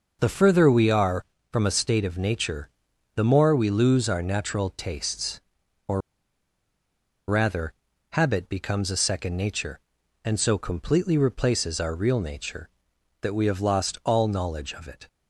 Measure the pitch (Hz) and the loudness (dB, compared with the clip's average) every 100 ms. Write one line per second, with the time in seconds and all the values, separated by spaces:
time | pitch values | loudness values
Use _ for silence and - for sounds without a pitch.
0 | _ _ 120 - 196 180 156 120 110 107 | _ _ -2 4 4 8 6 6 4 4
1 | 95 90 - _ _ 120 101 - - 113 | 2 0 -8 _ _ 0 2 0 0 0
2 | 95 87 98 117 - 76 73 _ _ _ | 0 -2 -2 -2 -4 -6 -12 _ _ _
3 | _ - 110 139 156 147 107 101 123 131 | _ 0 4 4 4 2 2 4 4 4
4 | 110 87 87 101 - 104 95 - 98 76 | 2 -2 -2 -4 -4 -4 -4 -6 -10 -6
5 | - - - - _ _ _ _ - 98 | -8 -6 -8 -10 _ _ _ _ -4 -4
6 | - _ _ _ _ _ _ _ _ _ | -4 _ _ _ _ _ _ _ _ _
7 | _ _ - 104 110 90 80 _ _ _ | _ _ -2 0 2 -2 -6 _ _ _
8 | _ - 160 98 85 98 - 101 95 92 | _ 0 0 0 -4 -8 -4 -4 -2 -2
9 | - 95 92 90 101 - 82 - _ _ | -2 -2 -4 -2 -4 -4 -8 -12 _ _
10 | _ _ 110 107 - 104 - 87 - 160 | _ _ -4 0 0 0 -2 -6 0 0
11 | 180 156 135 - 127 117 85 80 82 82 | 2 2 2 0 0 0 -4 -4 -4 -2
12 | 107 127 80 71 - 80 85 _ _ _ | 0 0 -2 -8 -12 -12 -16 _ _ _
13 | _ _ 107 104 107 95 104 98 - - | _ _ -6 0 0 2 0 0 -2 -4
14 | - 113 110 98 90 78 73 - 76 - | 0 2 2 0 -4 -6 -10 -12 -16 -18
15 | - _ | -20 _